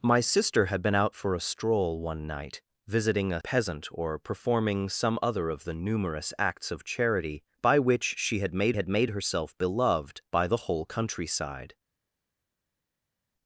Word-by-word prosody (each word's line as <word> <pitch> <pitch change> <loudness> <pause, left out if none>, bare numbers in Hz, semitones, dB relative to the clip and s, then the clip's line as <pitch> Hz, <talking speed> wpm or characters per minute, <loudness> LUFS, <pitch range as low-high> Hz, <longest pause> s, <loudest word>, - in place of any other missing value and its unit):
My 120 0 +6
sister 120 - +4
had 95 -1 -2
been 105 +1 +2
out 100 +1 +3
for 95 -2 -2
a 85 - -4
stroll 95 -6 0
one 80 -2 -6
night, 75 -2 -8 0.3
visiting 105 -3 +1
a 85 - -3
peasant 95 - -1
or 80 -2 -4
performing 105 -1 0
some 115 +3 0
other 110 -8 0
of 80 - -6
the 85 - -5
numerous 90 -2 -3
acts - - -1
of - - -7
charity 90 - 0 0.2
by 145 - +6
which 125 -3 +3
she 110 - 0
had 95 -1 -2
made 105 +5 +2
had 100 -3 -2
made 110 +5 +2
herself 100 -2 -2
beloved 90 - 0
by 85 +1 +3
the 120 +5 0
whole 80 -1 -2
countryside. 110 -7 -4
100 Hz, 160 wpm, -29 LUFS, 85-115 Hz, 0.3 s, My